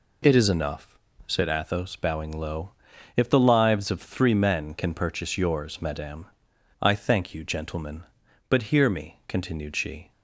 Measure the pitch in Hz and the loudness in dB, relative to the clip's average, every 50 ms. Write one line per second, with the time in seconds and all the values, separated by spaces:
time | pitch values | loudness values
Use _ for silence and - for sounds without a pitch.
0 | _ _ _ _ - 147 131 127 113 101 92 82 76 71 76 - - _ _ _ | _ _ _ _ 4 6 6 6 4 4 2 0 -2 -4 -6 -8 -16 _ _ _
1 | _ _ _ - - - - - 90 80 78 78 78 - 92 90 90 92 - - | _ _ _ -20 -10 -6 -2 -2 0 0 -2 -4 -2 -4 -4 -4 -4 -8 -8 -4
2 | - 82 78 78 78 78 78 78 80 76 78 80 87 - _ _ _ _ - - | -4 -2 -2 -2 -6 -6 -6 -6 -6 -6 -6 -6 -8 -10 _ _ _ _ -20 -20
3 | - - _ - 120 - - 135 127 123 120 113 113 110 110 101 98 - 95 87 | -20 -4 _ -2 2 4 4 6 8 8 8 6 6 4 4 2 0 -4 -6 -6
4 | - - - - 131 123 113 101 101 101 92 80 76 76 78 - - 87 80 - | -6 -16 0 2 4 4 4 4 4 2 2 0 -2 -8 -8 -4 -4 -4 -2 -2
5 | 87 82 - - 87 - - - 92 87 80 76 73 76 - - 82 78 73 73 | -4 -4 -4 -6 -8 -6 -2 0 0 0 0 -2 -4 -8 -10 -6 -6 -6 -6 -6
6 | 76 71 73 78 82 - _ _ _ _ _ _ _ _ _ _ - 104 104 - | -8 -10 -10 -12 -14 -16 _ _ _ _ _ _ _ _ _ _ 0 0 0 0
7 | - - 120 98 87 - - 80 78 - - 78 80 - - 87 78 73 76 82 | 0 0 0 0 0 -4 -10 -12 -8 -6 -6 -6 -6 -6 -8 -8 -6 -8 -10 -12
8 | - _ _ _ _ _ _ _ _ _ 131 123 110 - 151 147 139 120 95 78 | -14 _ _ _ _ _ _ _ _ _ 0 0 0 0 2 2 2 2 0 -2
9 | 76 80 - _ _ - - 95 87 - 82 78 76 76 76 - - 78 73 76 | -6 -12 -18 _ _ -4 -4 -4 -4 -4 -8 -8 -8 -8 -6 -6 -8 -8 -10 -12
10 | 80 _ _ _ | -16 _ _ _